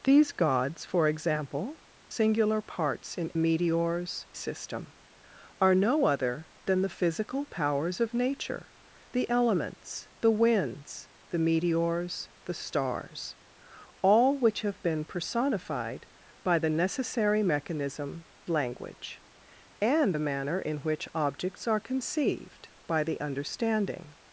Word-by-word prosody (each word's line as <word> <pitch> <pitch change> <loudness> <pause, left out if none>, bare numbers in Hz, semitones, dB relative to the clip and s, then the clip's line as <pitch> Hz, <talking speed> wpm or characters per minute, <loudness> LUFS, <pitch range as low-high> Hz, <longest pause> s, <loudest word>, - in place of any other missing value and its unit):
These 285 +2 +7
Gods, 140 -2 +1
for 170 -4 +2
example, 155 - -2 0.3
singular 220 -1 +2
parts 155 -7 -3
in 170 -1 -3
meteors 170 +1 +1
system, - - -7 0.7
are 190 0 +7
no 230 +11 +4
other 140 +1 0 0.2
than 190 0 +3
the 195 -1 -4
physical 215 - 0
powers 145 - -1
of 230 0 +1
nature, 255 +3 -2 0.4
the 250 - +1
elements, 240 -5 0
the 225 - +6
winds, 210 - +1 0.2
the 170 - 0
meteors, 170 +1 +1
the 175 - -4
stars, 135 -5 -4 0.7
all 240 +8 +7
which 230 -4 +3
have 205 -2 -3
been 155 -3 0
personified 235 - -2 0.4
by 175 -3 +4
the 160 -1 +1
necessary 210 +5 +1
mechanism 145 -2 -2 0.2
language, 135 -7 -3 0.6
and 255 - +4
the 150 - -1
manner 145 +4 -1
in 155 0 -3
which 155 +1 -2
objects 165 +7 -2
are 215 -2 +3
conceived 260 +5 -2 0.2
by 160 -2 +2
the 160 - -3
understanding. 160 - -2
175 Hz, 115 wpm, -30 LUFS, 155-220 Hz, 0.7 s, These